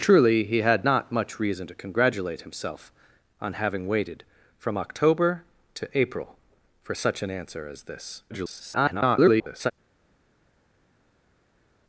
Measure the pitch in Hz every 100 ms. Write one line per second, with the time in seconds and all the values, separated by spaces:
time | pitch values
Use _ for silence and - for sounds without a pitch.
0 | - 185 117 113 101 117 110 110 131 127
1 | - 117 104 - 107 92 85 87 101 95
2 | 127 107 90 80 - - 90 76 - _
3 | _ _ _ _ 104 87 107 95 92 107
4 | 85 78 - _ _ _ 120 101 92 -
5 | 151 160 175 175 - _ _ - - 139
6 | 123 87 - - _ _ _ _ - -
7 | 120 - 98 95 85 82 76 69 - -
8 | - - _ 95 87 - - - 143 92
9 | 127 117 135 110 76 - 123 _ _ _
10 | _ _ _ _ _ _ _ _ _ _
11 | _ _ _ _ _ _ _ _